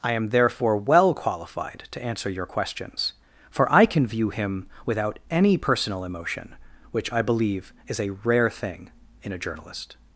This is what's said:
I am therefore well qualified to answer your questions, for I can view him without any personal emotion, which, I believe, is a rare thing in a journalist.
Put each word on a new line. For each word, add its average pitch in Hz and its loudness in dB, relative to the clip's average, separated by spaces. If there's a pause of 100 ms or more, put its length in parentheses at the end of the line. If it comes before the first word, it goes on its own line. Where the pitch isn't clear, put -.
I 120 0
am 110 -2
therefore 117 4
well 156 4
qualified - -6
to - -10
answer 113 -6
your 92 -4
questions, - -6 (380)
for 131 2
I 185 8
can 151 2
view 110 -2
him 98 -4 (180)
without 107 -2 (120)
any 185 4
personal 101 -2
emotion, 87 -10 (360)
which, 113 -2
I 117 0
believe, 107 0 (140)
is - -6
a 101 -4
rare 113 2
thing - -10 (320)
in 101 -6
a 90 -6
journalist. - -10 (180)